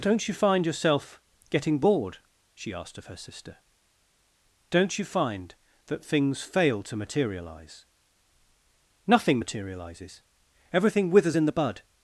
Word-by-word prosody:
"Don't 210 Hz, +1 st, +1 dB
you 210 Hz, -, -3 dB
find 190 Hz, -4 st, +2 dB
yourself 155 Hz, -2 st, -1 dB, 0.3 s
getting 155 Hz, -1 st, +1 dB
bored?" 145 Hz, -, +1 dB, 0.4 s
she -, -, -10 dB
asked -, -, -12 dB
of -, -, -16 dB
her -, -, -16 dB
sister. -, -, -16 dB, 1.1 s
"Don't 180 Hz, +1 st, +2 dB
you 205 Hz, -, -4 dB
find, 100 Hz, -, -4 dB, 0.3 s
that -, -, -7 dB
things 140 Hz, -3 st, 0 dB
fail 145 Hz, -, +1 dB
to 105 Hz, -, -11 dB
materialize? 95 Hz, -, -6 dB, 1.2 s
Nothing 210 Hz, -, +4 dB
materializes! 95 Hz, -7 st, -9 dB, 0.5 s
Everything 200 Hz, 0 st, +2 dB
withers 170 Hz, -5 st, +6 dB
in 160 Hz, -2 st, +3 dB
the 150 Hz, -, +2 dB
bud." 150 Hz, -, -3 dB
150 Hz, 130 wpm, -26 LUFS, -, 1.2 s, withers